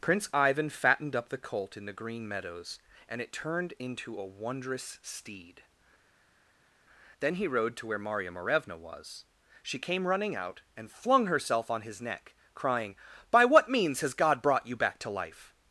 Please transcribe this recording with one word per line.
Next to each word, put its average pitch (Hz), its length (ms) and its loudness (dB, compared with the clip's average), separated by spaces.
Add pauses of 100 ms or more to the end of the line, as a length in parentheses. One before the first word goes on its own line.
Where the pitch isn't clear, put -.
Prince 196 320 0
Ivan 143 360 2
fattened 135 460 0
up 117 140 -2
the 135 80 -6
colt 101 400 -6
in 101 80 -12
the 104 80 -10
green 113 340 -10
meadows, 92 520 -10 (280)
and 120 140 -8
it 113 100 -8
turned 170 460 -6
into 123 380 -8
a 101 140 -6
wondrous 127 760 -8
steed. - 640 -16 (1500)
Then 156 160 0
he 190 120 -2
rode 117 300 0
to 117 100 -10
where 107 120 -2
Marya 104 320 -4
Morevna 95 460 -2
was. 82 480 -16 (360)
She - 180 -8
came 180 280 -2
running 190 260 0
out, 90 280 -8 (160)
and 110 120 -14
flung 247 360 2
herself 143 440 0
on 113 120 -2
his 104 200 -12
neck, 117 340 -8 (200)
crying: 117 400 -2 (340)
'By 240 140 10
what 269 260 10
means 196 300 2
has 139 140 0
God 151 280 4
brought 135 240 4
you 120 120 -6
back 110 220 0
to 120 100 -8
life? 90 440 -8 (180)